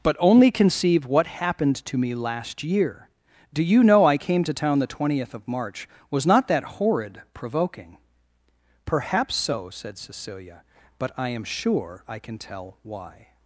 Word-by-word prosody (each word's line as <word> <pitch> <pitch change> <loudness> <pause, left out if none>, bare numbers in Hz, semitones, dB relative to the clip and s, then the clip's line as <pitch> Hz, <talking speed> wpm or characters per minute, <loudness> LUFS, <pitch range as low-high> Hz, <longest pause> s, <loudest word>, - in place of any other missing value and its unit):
But 155 -2 +1
only 235 +9 +8
conceive 180 - +2
what 150 +6 +2
happened 165 -6 -2
to 135 - -6
me 125 -1 -2
last 120 +2 -7
year! 190 +6 -2 0.4
Do 155 - -1
you 210 +10 +5
know 210 -2 +8
I 145 - +4
came 180 +3 -1
to 155 - -3
town 145 +1 0
the 130 - -1
twentieth 145 -4 -4
of 110 -3 -15
March! 120 -5 -7 0.2
was 140 0 -2
not 195 +9 +5
that - - 0
horrid 155 - -3
provoking?" 125 - -6 0.9
"Perhaps - - -2
so," - - -3
said - - -13
Cecilia, 90 -3 -14 0.4
"but 130 - -6
I 130 -1 -5
am 115 -3 -8
sure 90 - -4
I 110 -2 -11
can 110 0 -14
tell 95 -1 -14
why." 100 -7 -15
140 Hz, 165 wpm, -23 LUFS, 115-175 Hz, 0.9 s, only